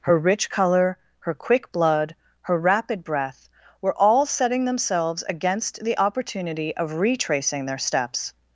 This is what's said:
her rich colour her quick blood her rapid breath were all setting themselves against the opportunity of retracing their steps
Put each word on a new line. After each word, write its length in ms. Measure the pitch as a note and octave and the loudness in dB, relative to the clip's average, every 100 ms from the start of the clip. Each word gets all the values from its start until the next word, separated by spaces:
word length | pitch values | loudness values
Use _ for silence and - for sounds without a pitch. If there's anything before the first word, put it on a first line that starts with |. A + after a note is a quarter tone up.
her 140 | - E3+ | 4 4
rich 320 | E3 G#3 - | 4 2 0
colour 480 | - F#3 F3+ F#3 F#3 _ _ | 0 2 4 2 -2 _ _
her 160 | - | -8
quick 360 | D3+ - B3+ - | -8 0 0 0
blood 440 | F3 E3 D3+ D#3 - _ _ | 0 2 2 -2 -8 _ _
her 160 | - E3+ | -4 2
rapid 460 | F3 G#3 - G3+ | 4 2 0 -8
breath 440 | D#3+ D3 C3+ - _ _ _ _ | -4 -4 -4 -8 _ _ _ _
were 120 | F#3+ | -4
all 320 | - G#3 B3 | 4 4 6
setting 400 | C#4+ - B3 B3 | 2 0 0 0
themselves 560 | B3+ B3+ - F3+ E3 E3+ - | -2 -2 -2 0 0 -4 -6
against 540 | E3+ F3+ G3 - - | -2 -2 -2 -6 -6
the 160 | A3 - | -4 0
opportunity 760 | G3+ B3+ B3+ G3 F3 D#3+ D#3 | 0 0 -6 -6 -6 -4 -6
of 200 | - D#3+ | -4 -6
retracing 720 | D#3+ G#3+ B3+ - C#3+ - C#3+ C3+ | 0 0 0 -2 -2 -2 -4 -6
their 100 | C3+ | -6
steps 560 | - C#3+ B2 - - _ _ | -2 -2 -2 -6 -10 _ _